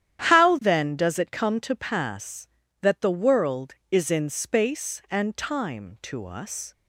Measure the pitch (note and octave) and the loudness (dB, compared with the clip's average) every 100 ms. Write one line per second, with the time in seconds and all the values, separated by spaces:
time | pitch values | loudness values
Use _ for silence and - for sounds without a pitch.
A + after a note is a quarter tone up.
0 | _ - - E4 F4 E4 G#3 E3 D3 C#3+ | _ -6 4 6 8 6 4 2 2 0
1 | E3+ E3 F3 - A3 A3 - C4+ - G#3 | 0 0 -4 -2 -2 -2 -2 -6 -2 -4
2 | B2+ G2+ - - - _ _ _ G3 G3 | -4 -8 -12 -16 -18 _ _ _ 0 2
3 | G3+ F3 A#3 C4 D3+ B2+ C3+ - _ F#3+ | 0 2 2 4 2 -2 -8 -16 _ 0
4 | D#3 D#3+ D3+ - - A3+ A3 D4+ - - | 2 0 0 -6 -2 0 0 -4 -10 -12
5 | _ G3+ G#3 - - D4 G3 A2+ G2 G#2+ | _ -4 -2 -4 -6 -4 -6 -8 -12 -16
6 | - B2+ F#2 F#2 G3+ - - _ | -10 -10 -8 -10 -10 -12 -12 _